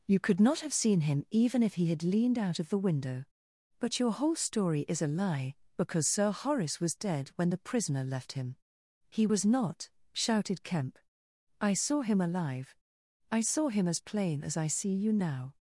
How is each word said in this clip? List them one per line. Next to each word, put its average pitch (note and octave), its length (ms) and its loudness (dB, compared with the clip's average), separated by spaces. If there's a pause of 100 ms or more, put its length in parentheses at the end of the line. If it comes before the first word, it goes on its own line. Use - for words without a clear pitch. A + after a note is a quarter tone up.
You G3 120 4
could F3+ 200 2
not C4 220 6
have D4 120 -6
seen G3+ 280 4
him C#3+ 280 0
even A#3 340 2
if G#3+ 120 0
he F3 120 2
had E3 160 -2
leaned A#3 360 2
out F#3 200 -2
of E3+ 100 -4
the G#3 80 0
window. C3+ 480 -2 (540)
But A#3+ 200 -4
your B3 120 2
whole C#4 240 0
story E3+ 520 0
is E3+ 140 -2
a D#3+ 60 0
lie, D3 480 -2 (220)
because E3 300 0
Sir G#3 240 2
Horace A#3 480 -2
was E3+ 160 -2
dead D3+ 400 -4
when F3 160 2
the F3+ 100 -4
prisoner D3 420 -2
left C3 300 -6
him." B2+ 240 -6 (520)
"He A3 180 2
was G3+ 200 2
not," A3+ 440 0 (240)
shouted G#3 500 0
Kemp. C#3 340 -4 (640)
"I G3+ 140 2
saw D4 280 0
him G#3 200 2
alive. E3 560 -4 (520)
I A3+ 120 0
saw D#4 260 0
him G3+ 200 2
as E3+ 120 -2
plain F3 420 -2
as D#3+ 140 -6
I D#3 120 0
see F#3+ 260 -2
you G#3 180 0
now." C#3+ 440 -2 (180)